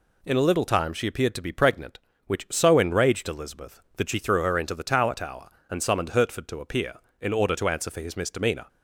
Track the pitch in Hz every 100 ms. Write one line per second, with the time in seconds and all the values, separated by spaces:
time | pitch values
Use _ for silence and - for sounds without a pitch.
0 | _ _ - 131 147 170 127 104 80 82
1 | 107 - 127 - 87 - 139 87 67 -
2 | _ _ - 98 - - 170 156 90 90
3 | 131 113 - 76 73 69 67 - _ -
4 | 95 107 - 95 90 87 80 85 - 135
5 | 117 - 80 - - _ _ 87 - 98
6 | 82 107 117 - 87 76 73 123 67 -
7 | _ _ 101 110 101 82 98 80 - -
8 | 85 95 82 92 110 92 - _